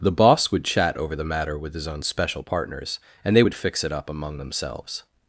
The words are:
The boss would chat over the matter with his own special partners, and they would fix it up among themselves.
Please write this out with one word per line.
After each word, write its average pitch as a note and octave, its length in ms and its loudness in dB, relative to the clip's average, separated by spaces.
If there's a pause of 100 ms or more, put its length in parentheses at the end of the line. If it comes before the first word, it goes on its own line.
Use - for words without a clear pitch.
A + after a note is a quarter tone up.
The F#2 80 4
boss A2+ 400 6
would F2+ 140 0
chat E2+ 320 0
over D#2 180 -4
the D2+ 80 -6
matter D#2 320 -2
with D2+ 200 -10
his D#2 120 -8
own D2 140 -8
special - 400 -4
partners, C#2 600 -6 (220)
and G#2 140 2
they A#2 80 10
would A2 140 4
fix - 280 -2
it D#2 80 -2
up D2 200 -6
among D2+ 300 -8
themselves. - 680 -10 (240)